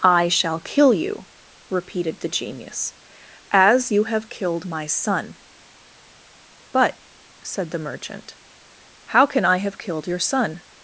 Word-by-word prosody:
"I 175 -2 +6
shall 165 -2 +2
kill 280 - +5
you," 410 +5 -5 0.4
repeated 180 -3 -4
the - - -4
genius, - - -5 0.6
"as 215 +6 +6
you 210 +1 +3
have 220 +1 -4
killed 175 -7 -4
my 160 -4 -6
son." 150 - -1 1.3
"But," - - +2 0.4
said 180 -5 -5
the 170 - -4
merchant, 150 -1 -10 0.7
"how 270 - +8
can 275 -1 -1
I 185 - +5
have 200 +1 -5
killed 160 -5 -7
your 180 0 -3
son? 185 -5 0
185 Hz, 135 wpm, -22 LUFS, 170-225 Hz, 1.3 s, how